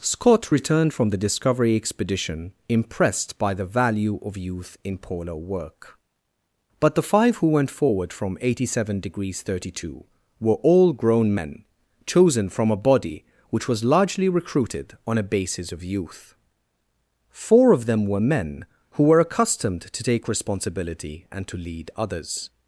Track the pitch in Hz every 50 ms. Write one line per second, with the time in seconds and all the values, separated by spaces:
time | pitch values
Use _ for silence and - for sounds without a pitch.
0 | - - - _ - 247 226 220 - - 156 135 - - 156 160 160 156 - -
1 | 123 107 104 92 104 101 - - - 135 123 123 123 113 110 110 - - - -
2 | 104 90 98 92 - - 82 78 82 92 _ _ _ - 120 113 113 - - -
3 | 185 123 98 - - - - _ 110 98 98 92 98 90 101 120 123 120 110 107
4 | 104 107 104 - - 104 98 98 90 92 92 90 87 - - _ _ 98 95 90
5 | - - 95 87 85 87 85 78 82 92 98 90 76 76 _ _ - - - _
6 | _ _ _ _ _ _ _ _ _ _ _ _ _ _ _ _ 156 151 - 165
7 | - - - 208 226 240 226 - 165 160 151 147 139 131 - - 151 135 104 95
8 | 90 85 - - 107 95 92 - 123 127 120 - 127 113 - 123 107 104 101 98
9 | 90 101 - 101 98 95 92 - - - 98 92 - 95 - - - 82 67 -
10 | - _ _ _ _ _ _ _ 110 110 107 - - 156 175 185 185 180 143 113
11 | 120 113 113 117 113 104 101 98 82 73 - - _ _ _ _ _ _ _ _
12 | _ - - 175 185 175 127 120 98 92 - - 113 110 110 98 101 135 135 117
13 | 92 82 78 - _ _ _ _ _ _ - 113 - - 120 107 110 120 147 180
14 | 202 180 - 190 190 190 175 175 170 - - 151 120 - - - - - - _
15 | _ 113 113 113 104 98 113 101 92 90 - - 90 - 90 80 87 90 98 98
16 | 82 76 - - - - _ _ _ _ _ _ _ _ _ _ _ _ _ _
17 | _ _ _ _ _ _ _ - - - 220 240 262 254 196 127 117 113 113 107
18 | 104 101 101 101 110 127 165 131 85 76 71 69 - _ _ _ _ _ _ -
19 | 147 151 160 165 165 165 - - 226 - - - - 107 90 85 - - - -
20 | - 131 120 113 - - 107 - - - 101 95 - 101 85 98 87 82 82 -
21 | - 78 76 82 _ _ - 98 95 - - 92 85 87 82 82 80 - _ -
22 | 110 98 95 82 78 - - - - - _ _ _